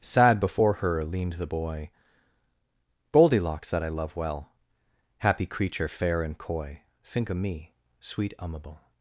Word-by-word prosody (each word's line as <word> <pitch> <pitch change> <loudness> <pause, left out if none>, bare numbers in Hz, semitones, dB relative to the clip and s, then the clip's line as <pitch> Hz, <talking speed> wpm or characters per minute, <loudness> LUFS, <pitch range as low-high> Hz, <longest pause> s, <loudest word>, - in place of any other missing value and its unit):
Sad 125 -3 +7
before 105 +2 +3
her 85 -5 -1
leaned 90 +2 -4
the 85 0 -6
boy," 80 -1 -6 1.2
Goldilocks 110 - +5
that 85 -2 0
I 80 - -3
love 80 +1 -6
well, 80 -3 -6 0.7
Happy - - +2
creature - - -3
fair 85 -2 -1
and 80 0 -7
coy, 80 -2 -8 0.2
Think 120 -3 -4
o' - - -1
me, 90 -4 -6 0.3
sweet 105 -1 -2
Amabel." 80 -2 -11
85 Hz, 140 wpm, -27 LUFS, 80-95 Hz, 1.2 s, Sad